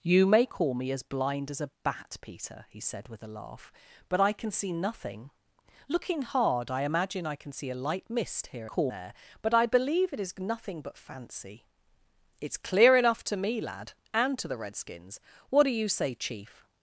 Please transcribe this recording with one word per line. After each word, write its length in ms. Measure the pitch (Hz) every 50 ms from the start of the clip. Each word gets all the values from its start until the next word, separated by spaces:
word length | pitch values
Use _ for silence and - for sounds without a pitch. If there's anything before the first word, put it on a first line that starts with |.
| _
"You 220 | 170 175 185 190
may 220 | 190 202 226 254
call 260 | - - - 180 139 123
me 180 | 123 131 131
as 120 | 135 135 -
blind 480 | _ 139 135 131 139 143 143 139 139
as 100 | 143 -
a 80 | 151 - _ _ _
bat, 340 | 139 127 - - _ - -
Peter," 440 | - - 92 85 - - - - 98 _
he 100 | - 107
said 280 | - - - 101 -
with 140 | - 117 104
a 60 | 113
laugh, 440 | 107 107 107 107 113 117 - - - _ - - - - - - _
"but 100 | 180 180
I 140 | 196 202 214
can 160 | - - 220
see 240 | - - 202 190 170
nothing. 560 | 165 180 208 233 - - 117 104 107 123 139 _ _ _ _ _ _ _ _ _ - -
Looking 360 | - 285 349 - - 339 311 254
hard 480 | - - 262 226 165 127 120 120 117
I 100 | 131 131
imagine 460 | 143 143 156 165 185 190 - 190 170
I 80 | 156 147
can 160 | - - 147
see 180 | - - 147 127
a 60 | 127
light 340 | 127 127 143 175 190 _ _
mist 380 | 226 240 180 - - - -
here 200 | - - 120 113
call 260 | 110 - 185 156 131
there, 240 | 110 92 90 95 - - - - - - -
but 100 | 214 226
I 140 | 226 240
believe 440 | 233 - 247 254 269 320 359 370 359
it 80 | - 226
is 200 | 196 180 - -
nothing 420 | 185 202 233 226 - - 170 160
but 160 | 135 139 -
fancy." 720 | - - - 143 131 123 110 - - - 98 104 117 _ _ _ _ _ _ _ _ _ _ _ _ _ _ _ _
"It's 160 | - 147 -
clear 400 | - - - 185 190 226 254 254
enough 260 | 254 247 233 226 - -
to 120 | - 214
me, 240 | 190 190 208 247 226
lad, 320 | 160 110 92 98 104 - - _ _ _
and 280 | - 220 247 269 277 -
to 80 | -
the 100 | 147 131
redskins. 600 | 113 110 101 104 - - - 92 85 85 95 - - _ - - - - _
What 140 | - 285 285
do 40 | 277
you 180 | 240 226 220
say, 280 | 202 - - 165 135 123
chief?" 500 | _ - - 123 104 101 - - - _ _ _ _